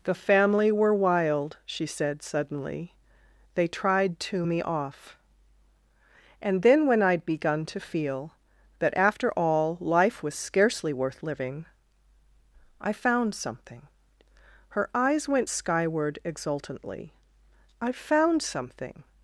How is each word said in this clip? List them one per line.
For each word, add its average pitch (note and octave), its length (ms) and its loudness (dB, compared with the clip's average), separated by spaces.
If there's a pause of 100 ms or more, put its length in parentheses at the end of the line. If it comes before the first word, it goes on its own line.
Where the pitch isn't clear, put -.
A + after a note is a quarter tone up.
"The F#3 120 -2
family G#3 560 4
were G#3+ 240 2
wild," E3 680 0
she - 220 -8
said D3 380 -4
suddenly. D3 720 -6 (580)
"They F3 140 2
tried F#3+ 520 0 (120)
to F3 160 -2
me E3+ 160 0
off. C#3+ 560 -6 (1200)
And F#3+ 220 0
then D4 240 6
when A#3 160 4
I'd F3+ 240 2
begun D#3 400 -2
to G3 160 -12
feel D3 520 -4 (460)
that - 160 0
after G#3 360 2
all D#3+ 500 0
life E3+ 420 2
was D3 120 -6
scarcely - 580 2
worth C3 280 -4
living D3 440 -8 (1120)
I G#3 140 -4
found A#3+ 420 0
something" A#2+ 540 -12 (840)
her - 240 -2
eyes C4+ 340 2
went C4+ 220 0
skyward D#3+ 760 -2
exultantly C#3+ 880 -8 (680)
"I A#3+ 120 -2
found D#4 500 2
something!" B2+ 640 -10 (180)